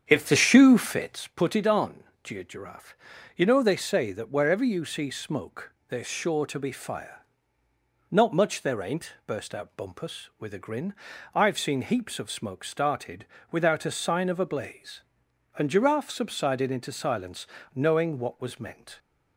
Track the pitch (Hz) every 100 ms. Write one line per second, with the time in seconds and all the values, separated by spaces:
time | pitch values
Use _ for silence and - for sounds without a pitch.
0 | - 151 - - - 247 269 240 - -
1 | - - - - 170 214 214 208 - -
2 | - _ - 101 90 98 92 - - -
3 | - - - - 180 269 226 170 - 190
4 | 113 92 113 139 147 196 262 185 143 -
5 | 147 - - 143 80 - - _ _ 123
6 | 107 - 175 151 147 143 139 127 - 90
7 | - - _ _ _ _ _ _ _ _
8 | _ 185 226 165 202 - 147 113 92 156
9 | - - - 107 - 107 87 - 98 90
10 | 165 - - _ 110 101 - 113 185 -
11 | - - - - 208 - - 135 117 127
12 | 110 - 104 - 107 92 - - 147 131
13 | - 90 - - _ 165 160 156 160 -
14 | - 170 185 175 180 147 101 - - -
15 | _ _ _ _ _ - 147 180 269 302
16 | - - 233 - 143 131 131 131 123 -
17 | 151 113 90 90 - - - 131 151 160
18 | 165 139 120 - 127 - 98 - - -
19 | _ _ _